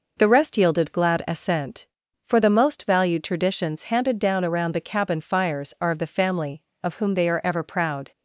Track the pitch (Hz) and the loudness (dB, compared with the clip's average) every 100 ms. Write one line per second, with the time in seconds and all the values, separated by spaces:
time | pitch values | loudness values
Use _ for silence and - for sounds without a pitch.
0 | _ - 214 247 311 - 180 160 160 - | _ 0 4 6 4 2 4 4 0 0
1 | 175 170 - 170 - 165 139 - - _ | 0 0 -2 -6 -2 -2 -4 -12 -20 _
2 | _ _ _ 233 214 208 285 - - 185 | _ _ _ 2 4 4 2 0 0 2
3 | 185 170 - 170 180 - 165 156 - 233 | 2 -2 -4 -2 -2 -2 -4 -6 -2 0
4 | 254 220 196 190 175 170 170 165 - 208 | 0 0 0 0 0 0 -2 -4 -4 -4
5 | 202 160 - 185 180 143 143 - 175 160 | -2 -4 -2 -2 0 -4 -8 -4 -4 -2
6 | 165 - 185 180 147 139 _ _ 175 - | -4 -2 0 -2 -6 -10 _ _ -8 -4
7 | 202 185 170 170 180 170 160 185 165 143 | -2 0 0 0 -2 -4 -4 -4 -2 -4
8 | 147 _ | -10 _